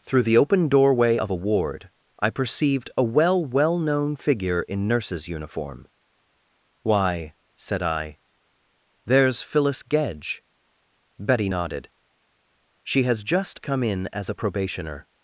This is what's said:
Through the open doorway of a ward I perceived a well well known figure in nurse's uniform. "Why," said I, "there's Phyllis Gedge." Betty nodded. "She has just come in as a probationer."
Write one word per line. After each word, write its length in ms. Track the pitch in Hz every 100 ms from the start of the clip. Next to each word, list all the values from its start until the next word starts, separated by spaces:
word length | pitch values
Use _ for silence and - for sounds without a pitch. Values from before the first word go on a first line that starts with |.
Through 200 | - 131
the 140 | 113 113
open 300 | - 190 156
doorway 500 | 135 135 123 120 117
of 140 | 98
a 60 | 90
ward 540 | 98 104 78 67 - _ _ -
I 100 | 107
perceived 640 | - 127 - 147 135 - -
a 60 |
well 400 | 120 123 170 185
well 340 | 143 131 156 175
known 360 | 156 147 147 147
figure 460 | - 117 92 87
in 240 | - 98 104
nurse's 400 | 120 - 87 80
uniform. 600 | 80 76 - 71 64 65 _ _ _ _ _ _ _ _ _
"Why," 500 | 110 104 95 87 78 _ _ -
said 260 | - 98
I, 380 | 87 80 78 76 _ _ _ _ _ _ _ _ -
"there's 340 | 131 131 123
Phyllis 400 | - 151 143 135
Gedge." 600 | - 151 135 76 - - _ _ _ _ _ _ _ -
Betty 320 | 104 120 98
nodded. 440 | 90 82 73 - _ _ _ _ _ _ _ _ _
"She 220 | - 139
has 180 | 127 113
just 400 | 104 180 190 -
come 220 | - 135
in 240 | 120 95 92
as 200 | 101 101
a 60 |
probationer." 720 | - 107 98 95 - 80 71 - _